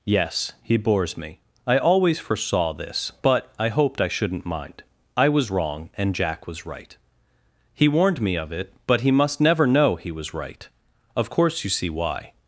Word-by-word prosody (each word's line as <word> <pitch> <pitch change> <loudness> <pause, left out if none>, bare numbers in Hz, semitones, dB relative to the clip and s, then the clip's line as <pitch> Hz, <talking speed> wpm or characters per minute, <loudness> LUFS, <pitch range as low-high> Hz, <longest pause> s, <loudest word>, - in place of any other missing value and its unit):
Yes, - - 0
he 115 - +2
bores 105 -6 0
me. 80 -1 -12 0.3
I 125 +1 +5
always 175 +1 +4
foresaw 100 -7 -1
this, - - -5
but - - +2
I 110 +1 +1
hoped 140 +2 0
I - - +2
shouldn't 95 -5 -3
mind. 80 -5 -8 0.3
I - - +6
was 145 -7 +2
wrong 80 -4 -3
and 100 -2 -1
Jack 85 -4 -3
was 85 0 -10
right. - - -13 0.8
He 150 - +5
warned 170 0 +2
me 95 -4 0
of 80 0 -6
it, 95 +3 -7
but 120 -2 +4
he 135 +1 +3
must 145 +2 +3
never 160 -1 +5
know 140 -2 +5
he 85 +1 -9
was 80 -1 -8
right. - - -9 0.5
Of 115 -1 0
course 170 +1 +1
you 100 - -4
see 90 -2 0
why. 85 +1 -5
110 Hz, 190 wpm, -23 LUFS, -, 0.8 s, I